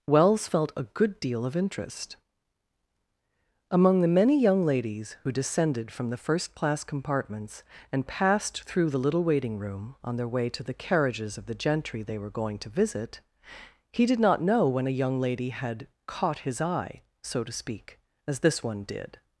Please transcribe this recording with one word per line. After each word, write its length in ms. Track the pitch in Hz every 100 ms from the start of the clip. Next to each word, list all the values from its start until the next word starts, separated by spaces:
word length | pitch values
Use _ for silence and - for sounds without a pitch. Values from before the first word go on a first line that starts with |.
| -
Wells 400 | 147 180 214 -
felt 240 | 170 151
a 80 | -
good 360 | 123 - 214 190
deal 260 | 131 117
of 100 | 127
interest. 600 | 160 190 - 92 - - - _ _ _ _ _ _ _ _ _ _ _ _ _ _ _
Among 320 | 180 185 185
the 60 | 170
many 340 | 175 226 294
young 240 | 226 190
ladies 500 | 165 131 113 104 107 -
who 80 | 135
descended 600 | 127 131 - 160 120 113
from 180 | - 123
the 80 | 120
first 380 | - 165 -
class 280 | - 156 147
compartments 800 | - 143 143 139 - 107 104 - _ - -
and 160 | 135 131
passed 560 | - 190 208 - -
through 260 | - 185 165
the 80 | 135
little 260 | 135 165
waiting 360 | 170 143 127 104
room 360 | 101 98 110 -
on 140 | 123 120
their 100 | 120
way 220 | 127 120
to 140 | -
the 100 | 131
carriages 640 | 123 - 170 139 113 107 110
of 80 |
the 100 | 101
gentry 480 | 110 151 156 151 113
they 140 | 110 107
were 140 | 101
going 260 | 117 110 104
to 100 | 110
visit, 520 | 113 214 104 117 - _ _ - - - _ _
he 120 | -
did 140 | 240 240
not 220 | 214 170
know 260 | 170 233 151
when 200 | 127 131
a 100 | 131
young 240 | 131 131
lady 280 | 127 123 127
had 380 | 120 120 113 - _ -
"caught 320 | - 180 151
his 200 | 143 123
eye," 440 | 160 165 - - _ _
so 200 | - 127
to 80 | 117
speak, 480 | - - 107 - - _ _ -
as 120 | 135
this 240 | 165 -
one 200 | 120 104
did. 360 | 98 50 50 - _ _